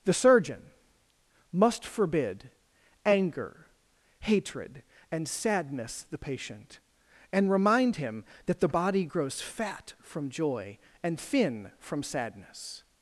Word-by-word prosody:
The 185 - +5
surgeon 255 +5 +6 0.9
must 225 +5 +4
forbid 155 - -1 0.5
anger, 195 -7 +1 0.5
hatred, 210 -3 -1 0.3
and 160 -1 -3
sadness 140 - -2
the 150 -3 -9
patient, 125 -6 -10 0.5
and 195 0 +4
remind 220 +5 +5
him 110 -7 -6 0.2
that 180 +1 -1
the 185 - +5
body 185 +2 +1
grows 145 -3 -3
fat 215 -4 -7
from 145 -5 -7
joy 125 -9 -4 0.2
and 170 -2 -3
thin 120 - 0
from 150 -3 -6
sadness. 100 - -7
170 Hz, 110 wpm, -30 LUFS, 130-200 Hz, 0.9 s, surgeon